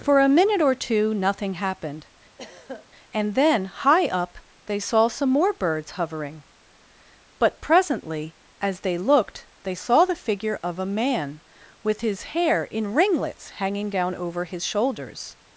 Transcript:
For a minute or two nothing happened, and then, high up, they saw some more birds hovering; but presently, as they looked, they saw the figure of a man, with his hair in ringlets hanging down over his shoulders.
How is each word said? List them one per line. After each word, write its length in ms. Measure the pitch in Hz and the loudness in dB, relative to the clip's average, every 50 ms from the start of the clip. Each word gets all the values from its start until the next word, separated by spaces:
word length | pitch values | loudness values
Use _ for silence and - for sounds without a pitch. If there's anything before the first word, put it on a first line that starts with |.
For 180 | - 285 285 277 | 2 4 4 6
a 160 | 277 277 277 | 6 6 6
minute 280 | 320 381 427 427 359 320 | 6 4 4 2 2 2
or 100 | 269 262 | 2 2
two 400 | 254 - - 233 214 214 214 220 | 0 -2 0 0 2 2 0 0
nothing 400 | 202 190 196 196 - 208 196 185 | 0 0 -2 -2 -2 -6 -6 -6
happened, 540 | 165 196 190 190 - - 147 143 156 - _ _ _ _ _ _ - 254 - - - - - 262 214 - _ - - - _ - | -4 -6 -6 -6 -6 -8 -10 -10 -10 -14 _ _ _ _ _ _ -20 -20 -18 -20 -20 -16 -16 -16 -16 -16 _ -20 -20 -20 _ -4
and 220 | 214 208 208 196 | -2 -2 0 2
then, 300 | 247 285 320 285 196 190 | 4 4 4 4 2 0
high 420 | 190 - - - 262 302 381 359 | -4 -8 0 2 4 4 4 4
up, 320 | - - 180 175 - _ - - _ _ _ _ | 0 0 -2 -2 -4 _ -20 -20 _ _ _ _
they 140 | - 208 208 | -6 -6 -4
saw 300 | 202 - - 220 226 233 | -4 2 4 4 4 4
some 200 | - - 285 262 | 2 0 0 2
more 240 | 262 285 349 415 381 | 2 4 2 2 0
birds 380 | - 190 170 160 156 151 - | 0 -2 -2 -2 -2 -6 -8
hovering; 520 | - - 170 151 160 156 151 143 156 156 147 _ _ _ _ _ _ _ _ _ _ _ _ - _ _ _ _ _ | -4 -4 -4 -4 -4 -8 -8 -8 -10 -14 -20 _ _ _ _ _ _ _ _ _ _ _ _ -20 _ _ _ _ _
but 240 | _ 247 214 - _ | _ 0 0 0 _
presently, 760 | - - 311 359 359 - 285 - - 156 160 156 156 160 _ _ _ _ _ _ | 0 4 4 4 4 2 -4 -6 -4 -6 -6 -6 -6 -8 _ _ _ _ _ _
as 180 | 208 196 185 - | -4 -4 -4 -2
they 180 | - 196 175 | -4 -2 -2
looked, 500 | 170 185 233 294 262 202 - _ - - _ _ _ - | 0 2 4 4 4 4 0 _ -20 -20 _ _ _ -8
they 120 | 190 180 | -8 -8
saw 300 | - - - 240 294 359 | -6 0 2 4 4 4
the 180 | 359 349 - - | 4 0 -4 -2
figure 380 | - 202 196 - 214 214 - - | -4 -4 -2 -4 -6 -6 -4 -6
of 160 | 180 170 180 | -6 -4 -4
a 140 | 190 196 202 | -4 -4 -2
man, 480 | 208 233 277 269 185 147 139 151 156 _ _ _ - - - - _ _ | -2 -2 0 -2 -2 -4 -6 -8 -14 _ _ _ -20 -20 -20 -20 _ _
with 160 | 214 208 - | -4 -4 0
his 320 | 233 226 202 - - - | -2 -4 -4 -4 -8 -6
hair 320 | - 330 349 320 208 165 151 | -2 0 2 2 2 0 -2
in 300 | - - 220 220 202 208 | -4 -4 -4 -4 -2 0
ringlets 560 | 277 370 427 370 240 170 135 - - - - - - | 0 2 2 2 0 -2 -4 -6 -10 -18 -20 -8 -4
hanging 300 | 196 196 202 202 208 208 | -4 -4 -2 -4 -6 -4
down 260 | 190 185 180 180 185 | -2 -2 -2 -2 -2
over 300 | - 180 175 170 175 180 | -4 -6 -6 -4 -6 -6
his 200 | 175 190 170 - | -6 -8 -8 -8
shoulders. 680 | - - 208 226 269 233 147 135 - - - - - - _ _ _ _ | -4 -2 0 0 0 -2 -4 -10 -12 -14 -14 -16 -16 -18 _ _ _ _